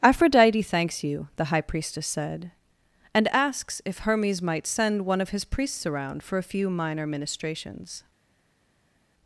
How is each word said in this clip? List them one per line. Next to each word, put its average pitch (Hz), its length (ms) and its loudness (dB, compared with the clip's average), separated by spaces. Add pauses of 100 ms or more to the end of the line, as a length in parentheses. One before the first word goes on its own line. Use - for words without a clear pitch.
"Aphrodite 240 600 8
thanks 170 400 -2
you," 143 320 -4
the 160 100 0
High 156 160 2
Priestess - 460 -6
said, 160 420 -6 (640)
"and 220 220 4
asks - 500 -2
if 190 140 -6
Hermes 208 420 0
might 160 240 -2
send 208 400 0
one 185 160 0
of 190 100 -4
his 202 120 -4
priests - 420 -4
around 143 380 -4
for 190 160 -4
a 180 100 -6
few 196 200 -2
minor 160 360 -2
ministrations." - 1000 -8 (1200)